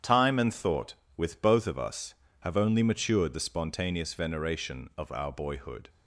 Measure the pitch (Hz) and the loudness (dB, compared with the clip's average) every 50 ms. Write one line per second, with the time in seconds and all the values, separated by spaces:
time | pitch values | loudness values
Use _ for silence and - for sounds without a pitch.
0 | - - 123 127 127 135 135 127 117 117 - - - 98 80 67 - - - _ | 4 6 6 6 6 4 4 2 2 0 0 0 0 0 0 0 -2 -6 -14 _
1 | _ _ _ - 82 82 - _ - 107 113 117 - 101 71 64 62 - - - | _ _ _ -4 -4 -4 -4 _ 4 4 4 6 4 -2 -4 -4 -6 -6 -6 -8
2 | - - - _ _ _ _ _ - 92 85 101 104 110 110 113 113 113 107 - | -12 -12 -14 _ _ _ _ _ -8 -2 0 2 2 4 4 4 4 4 2 0
3 | - - 113 101 85 76 64 76 - - - 85 80 80 - - 90 90 87 85 | 0 2 4 4 4 2 0 -4 -6 -4 -4 -4 -4 -4 -4 -4 -2 -2 -2 -2
4 | 80 - - - 85 80 80 78 78 80 82 80 - - 67 64 64 - _ - | -4 -6 -4 -4 -4 -2 -2 -2 -2 -2 -2 -4 -6 -10 -10 -10 -12 -12 _ -10
5 | 76 - - 67 73 71 67 73 73 71 71 69 - 71 60 53 - - _ _ | -10 -8 -6 -6 -6 -6 -6 -6 -6 -6 -6 -6 -8 -12 -14 -14 -14 -20 _ _
6 | _ | _